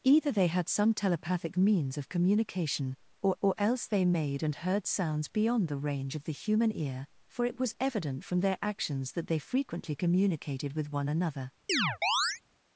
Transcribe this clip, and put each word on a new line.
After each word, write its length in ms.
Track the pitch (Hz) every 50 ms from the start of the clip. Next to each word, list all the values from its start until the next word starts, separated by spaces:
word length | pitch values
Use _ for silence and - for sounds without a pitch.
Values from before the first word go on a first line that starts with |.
| _
Either 280 | 262 277 311 - 294
they 160 | 214 202 185
had 200 | 170 165 180 170
some 280 | - - - 208 220 214
telepathic 600 | - 208 190 175 165 - 165 180 175 - - -
means 400 | 180 190 208 214 175 143 131 131
of 140 | 147 143 _
communication 880 | - 170 175 185 208 214 220 - - 185 170 147 - - 135 131 135 _ - - - _
or 140 | - 196 - _
or 140 | - 202 190
else 300 | - 202 220 247 240 -
they 160 | - 214 196 185
made 400 | 180 175 165 151 143 139 139 156
and 100 | 151 143
heard 320 | - 165 185 190 208 -
sounds 440 | - - - 175 156 156 151 151 -
beyond 400 | - 214 214 226 240 240 185 147
the 80 | 147
range 360 | 139 143 147 143 139 135 135 135
of 120 | 151 -
the 80 | - 139
human 420 | - - - 214 214 233 220 -
ear, 320 | 175 156 139 127 127 139 _ - - - _
for 160 | - - 240
it 140 | 240 - -
was 160 | 262 240 - _
evident 460 | 269 269 - 208 156 147 131 143 -
from 160 | - 180 180
their 160 | 180 196 190 -
actions 480 | - 208 202 - - - 143 135 135 -
that 140 | - 170 160
they 100 | - 165
frequently 580 | 151 - - - 262 277 - - 160 - - 147
communicated 760 | - 185 170 175 185 196 196 170 147 - 147 139 127 - 139
with 180 | 139 156 151 147
one 160 | 143 143 139
another. 440 | 143 151 165 180 160 - 139 131 131 _ _ _ - - 269 - - - - - - 988 - - - - - _ _ _ _ _ _ _